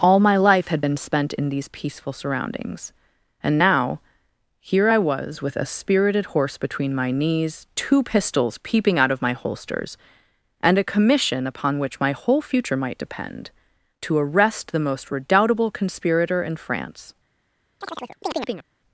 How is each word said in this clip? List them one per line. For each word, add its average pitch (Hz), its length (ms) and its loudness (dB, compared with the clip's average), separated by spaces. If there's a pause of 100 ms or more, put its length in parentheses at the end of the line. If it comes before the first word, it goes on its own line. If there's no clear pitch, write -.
All 190 180 6
my 208 160 4
life 190 340 4
had 151 120 0
been 143 160 0
spent 147 380 -2
in 143 160 -2
these 139 180 -4
peaceful - 460 -8
surroundings, - 800 -6 (500)
and 147 160 2
now, 156 420 2 (600)
here 202 320 2
I 226 100 4
was 147 420 -2
with 139 140 -4
a 147 100 -2
spirited 196 640 0
horse 139 320 -2
between 135 380 -4
my 127 160 -2
knees, 160 640 -2
two 277 260 2
pistols 143 600 0
peeping 208 340 2
out 131 140 4
of 131 100 -2
my 123 120 0
holsters, - 600 -6 (640)
and 185 180 4
a 196 60 0
commission 208 600 2
upon 139 320 -2
which 139 220 -4
my 139 100 2
whole 254 320 0
future 247 340 -2
might 135 220 -4
depend, - 540 -10 (480)
to 156 180 0
arrest 170 540 2
the 160 80 0
most 139 320 -4
redoubtable 208 580 2
conspirator 175 720 0
in 160 140 -4
France. - 580 -8 (1800)